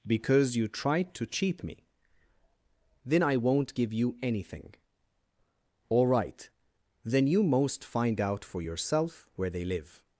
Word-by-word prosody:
"Because 120 +4 +3
you 115 -2 +1
tried 160 - -1
to 115 - -4
cheat 180 +3 -2
me." - - -11 1.2
"Then 165 +6 +4
I 140 -5 +3
won't 130 +3 +1
give 120 -3 -1
you 120 +2 -1
anything." 105 -10 -5 1.1
"All 120 +2 +5
right. 125 -4 0 0.5
Then 135 +4 +3
you 200 +8 +4
most 135 -4 +1
find 115 -2 -1
out 100 0 -1
for 90 - -8
yourself 155 - -2
where 95 -1 -2
they 90 0 -6
live." 90 0 -6
125 Hz, 140 wpm, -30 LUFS, 110-140 Hz, 1.2 s, All